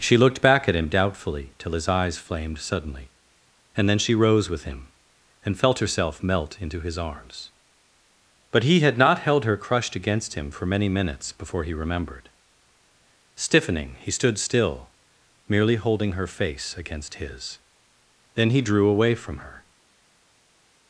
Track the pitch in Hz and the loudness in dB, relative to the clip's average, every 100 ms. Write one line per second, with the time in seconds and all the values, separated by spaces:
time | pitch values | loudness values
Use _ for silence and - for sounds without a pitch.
0 | - 120 127 131 135 139 - 85 80 95 | 6 6 6 6 4 4 2 0 0 2
1 | 98 98 - 73 69 _ 85 82 80 92 | 0 -2 -8 -8 -10 _ -6 -4 0 0
2 | 90 80 - 82 80 78 - 92 76 69 | 0 -6 -8 -6 -6 -8 -6 -6 -6 -12
3 | 67 _ _ _ _ _ _ - 101 104 | -16 _ _ _ _ _ _ 0 2 2
4 | - 110 110 110 90 80 - 67 67 _ | 2 4 6 4 2 -6 -8 -12 -16 _
5 | _ _ _ _ 104 95 131 123 104 - | _ _ _ _ -6 2 2 2 -2 0
6 | 82 - 92 92 76 - 85 87 82 85 | -2 -2 -2 0 -2 -8 -8 -6 -6 -6
7 | 82 73 - - - _ _ _ _ _ | -8 -10 -16 -20 -20 _ _ _ _ _
8 | _ _ _ _ _ 120 127 180 147 120 | _ _ _ _ _ 2 4 6 4 4
9 | 135 170 - 143 113 98 - 123 - 98 | 4 4 2 2 2 -2 0 -2 0 -4
10 | 98 107 - - 73 - 90 101 101 95 | 0 -2 -2 -8 -8 -6 -2 0 2 0
11 | 90 67 - - 98 90 80 78 78 87 | -2 -6 -14 -14 -8 -6 -4 -6 -4 -4
12 | 82 - - _ _ _ _ _ _ _ | -6 -10 -20 _ _ _ _ _ _ _
13 | _ _ _ - - 160 - 82 69 65 | _ _ _ -12 2 2 2 -4 -6 -10
14 | - - 123 107 - 123 101 65 - _ | -8 0 0 0 -2 0 0 -2 -14 _
15 | _ _ _ _ - 104 107 113 110 107 | _ _ _ _ -2 2 2 2 0 0
16 | 104 90 87 - 95 69 - - 80 76 | -2 -4 -6 -4 -4 -4 -12 -12 -10 -10
17 | 73 - 73 62 - - _ _ _ _ | -12 -12 -12 -12 -16 -16 _ _ _ _
18 | _ _ _ - 113 135 110 104 101 104 | _ _ _ 0 2 2 2 2 4 4
19 | 117 117 - 73 - - _ _ _ _ | 2 0 -6 -12 -12 -20 _ _ _ _
20 | _ _ _ _ _ _ _ _ | _ _ _ _ _ _ _ _